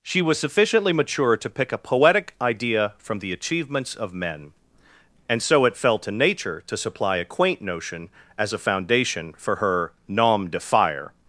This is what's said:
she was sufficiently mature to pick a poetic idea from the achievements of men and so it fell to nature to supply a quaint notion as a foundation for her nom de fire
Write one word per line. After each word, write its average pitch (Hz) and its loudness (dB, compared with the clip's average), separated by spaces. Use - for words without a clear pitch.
she - -2
was 160 2
sufficiently 202 2
mature 143 2
to - -8
pick - -2
a 113 -2
poetic 165 4
idea 113 0
from 107 -8
the 95 -4
achievements 143 -6
of 92 -8
men 78 -8
and 117 0
so 139 4
it 117 2
fell 113 2
to 104 -8
nature 107 -2
to 107 -6
supply 95 -2
a 87 -4
quaint 180 -2
notion 85 -8
as 107 -2
a 101 -6
foundation 95 0
for 104 -4
her 90 0
nom 104 2
de 82 -6
fire 80 0